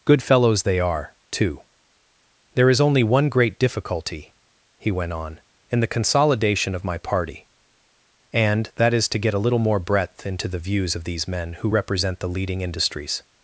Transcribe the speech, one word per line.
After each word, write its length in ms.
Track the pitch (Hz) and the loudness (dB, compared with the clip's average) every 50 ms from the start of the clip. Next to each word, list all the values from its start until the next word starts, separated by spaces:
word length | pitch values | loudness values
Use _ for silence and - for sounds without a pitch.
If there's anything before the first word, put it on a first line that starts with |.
| _ | _
Good 200 | - 147 135 - | 6 4 4 6
fellows 400 | - 135 127 123 113 107 98 - | 4 4 6 6 4 2 2 0
they 160 | 104 92 90 | 0 0 2
are, 360 | 90 90 82 78 73 - _ _ _ _ | 2 0 0 -2 -6 -10 _ _ _ _
too. 320 | - - 110 90 71 - - _ _ _ _ _ _ _ _ _ _ _ _ _ _ _ _ _ _ | -2 -2 0 -2 -2 -6 -14 _ _ _ _ _ _ _ _ _ _ _ _ _ _ _ _ _ _
There 140 | 131 127 131 | 4 4 4
is 120 | 131 117 | 4 4
only 220 | 147 147 143 135 117 | 2 2 4 2 4
one 260 | 107 123 135 147 147 | 4 4 2 2 2
great 300 | - 127 120 113 92 _ | 4 2 2 2 2 _
difficulty," 760 | 127 123 - 104 - - 92 82 - - 85 76 73 - _ _ _ _ _ _ _ _ _ | 0 0 0 -4 -6 -4 -6 -6 -6 -8 -10 -10 -14 -18 _ _ _ _ _ _ _ _ _
he 140 | _ - 107 | _ -4 -2
went 220 | 95 90 87 85 85 | -2 -2 -2 -4 -6
on, 280 | 80 80 78 80 - _ _ _ _ _ _ | -6 -8 -10 -12 -14 _ _ _ _ _ _
"in 100 | - 120 | 0 0
the 80 | 113 | 0
consolidation 880 | - - 120 107 - - 143 147 156 135 110 110 104 104 - - 98 95 | 0 -2 -2 -2 0 2 2 2 2 2 2 2 0 0 0 -2 -4 -4
of 100 | 90 95 | -4 -4
my 140 | 92 87 | -4 -6
party, 500 | 85 - - 104 92 87 76 - - _ _ _ _ _ _ _ _ _ _ _ _ _ _ _ _ _ _ - | -6 -4 -2 -2 -2 -2 -4 -10 -16 _ _ _ _ _ _ _ _ _ _ _ _ _ _ _ _ _ _ 0
and 380 | 117 110 107 104 107 110 - _ | 0 2 2 2 0 -2 -4 _
that 180 | - 117 117 117 | 2 2 2 4
is 140 | 117 - - | 2 0 0
to 100 | - 110 | -2 0
get 140 | 101 110 101 | 0 0 0
a 60 | 101 | 2
little 200 | 104 120 120 117 | 0 2 2 2
more 200 | 113 107 107 98 | 2 2 0 0
breadth 460 | 87 - 101 98 92 - _ - - | 0 0 0 0 0 -2 _ -10 -8
into 220 | 98 92 90 - | -8 -6 -4 -6
the 120 | 92 92 87 | -6 -6 -6
views 360 | 82 95 101 101 92 85 - | -4 -2 -2 0 0 -2 -4
of 80 | 85 82 | -6 -6
these 240 | 90 87 82 - | -6 -6 -6 -6
men 260 | - 92 90 85 85 85 | -6 -6 -6 -6 -8 -8
who 160 | - - 107 | -4 -2 0
represent 520 | 107 104 98 - 101 90 98 95 92 - | 0 0 0 -2 -2 -2 -2 -2 -2 -4
the 80 | - 90 | -6 -6
leading 340 | 90 95 95 92 92 92 | -4 -4 -4 -4 -4 -4
industries. 600 | 92 90 82 - - - - 76 73 - - - _ _ _ _ | -4 -6 -4 -4 -4 -4 -6 -8 -8 -8 -10 -10 _ _ _ _